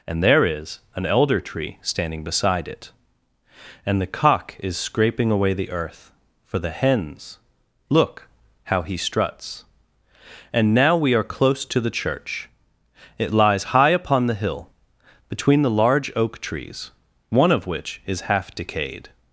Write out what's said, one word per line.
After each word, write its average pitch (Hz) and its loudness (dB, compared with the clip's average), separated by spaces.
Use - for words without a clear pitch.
And 82 -2
there 131 4
is 78 -6
an 92 -6
Elder 113 2
Tree - -10
standing 80 -6
beside 90 -2
it; - -16
and 98 2
the 90 -2
cock - 0
is 92 -6
scraping 113 0
away 98 2
the 92 -6
earth 85 -10
for - -8
the 85 -4
hens, 110 -2
look, - 0
how 92 0
he 85 -6
struts! - -6
And 110 4
now 143 4
we 143 2
are 110 0
close 135 2
to - -2
the 113 -2
church. - -6
It 95 -2
lies 107 2
high 139 6
upon 139 0
the 110 -2
hill, 90 -6
between 143 2
the 113 2
large 127 2
oak 113 0
trees, - -10
one 147 4
of 117 0
which 80 -6
is 95 -4
half 98 0
decayed. - -8